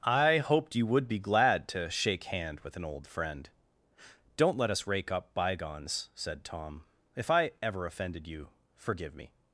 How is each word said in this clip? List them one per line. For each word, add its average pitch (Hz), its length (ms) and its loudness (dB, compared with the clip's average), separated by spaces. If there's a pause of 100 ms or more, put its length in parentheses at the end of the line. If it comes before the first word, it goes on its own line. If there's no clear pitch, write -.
'I 147 360 4
hoped 151 360 2
you 117 120 2
would 127 200 4
be 110 120 -2
glad 104 500 6
to 85 200 -4
shake 92 360 0
hand 80 360 -6
with 80 140 -12
an 90 80 -6
old 71 220 -8
friend. 76 440 -8 (840)
Don't 160 220 4
let 117 140 2
us - 160 -2
rake 98 240 -2
up 92 240 -4
bygones,' 82 800 -4
said 76 280 -8
Tom. 78 420 -10 (300)
'If 120 140 -6
I 165 220 2 (100)
ever 98 240 -2
offended 85 420 -8
you, 78 220 -12 (260)
forgive 87 380 -6
me. 71 180 -16 (220)